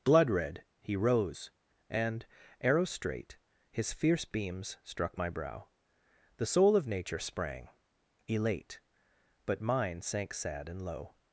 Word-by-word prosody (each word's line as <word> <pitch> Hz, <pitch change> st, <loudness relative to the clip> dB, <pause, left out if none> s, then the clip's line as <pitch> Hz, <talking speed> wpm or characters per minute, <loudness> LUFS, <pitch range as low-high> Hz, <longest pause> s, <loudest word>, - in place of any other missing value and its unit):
Blood 160 Hz, +4 st, +9 dB
red, 90 Hz, -2 st, -1 dB
he 105 Hz, -, -3 dB
rose, 115 Hz, +1 st, +2 dB, 0.4 s
and, 115 Hz, +1 st, -1 dB, 0.3 s
arrow 150 Hz, +8 st, +5 dB
straight, 65 Hz, -, -6 dB, 0.3 s
His 115 Hz, 0 st, -2 dB
fierce 160 Hz, +1 st, +3 dB
beams 95 Hz, -3 st, -5 dB
struck -, -, -4 dB
my 90 Hz, -1 st, -1 dB
brow; 80 Hz, -6 st, -8 dB, 0.7 s
The -, -, -1 dB
soul 200 Hz, +4 st, +8 dB
of 175 Hz, -11 st, +3 dB
nature 95 Hz, -5 st, -3 dB
sprang, 65 Hz, -3 st, -5 dB, 0.6 s
elate, 110 Hz, -4 st, -1 dB, 0.6 s
But -, -, -1 dB
mine 110 Hz, -7 st, 0 dB
sank 100 Hz, -2 st, -2 dB
sad -, -, -5 dB
and 90 Hz, +3 st, -9 dB
low! 90 Hz, -3 st, -8 dB
110 Hz, 135 wpm, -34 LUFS, 90-125 Hz, 0.7 s, Blood